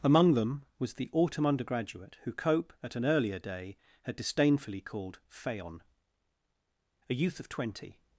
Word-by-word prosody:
Among 160 +4 +9
them 125 +3 0
was 125 - -3
the 130 - -6
autumn 160 -2 +3
undergraduate 120 -9 -2
who 120 - -5
Cope, 160 +3 +1
at 125 0 -9
an 120 - -1
earlier 130 -10 +3
day, 95 +1 -9 0.3
had - - -6
disdainfully 140 -9 +2
called 95 -3 -9
"Phaon," 90 -9 -7 1.3
a - - +2
youth 165 +6 0
of - - -12
twenty. 110 -5 -7
125 Hz, 145 wpm, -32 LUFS, 100-145 Hz, 1.3 s, Among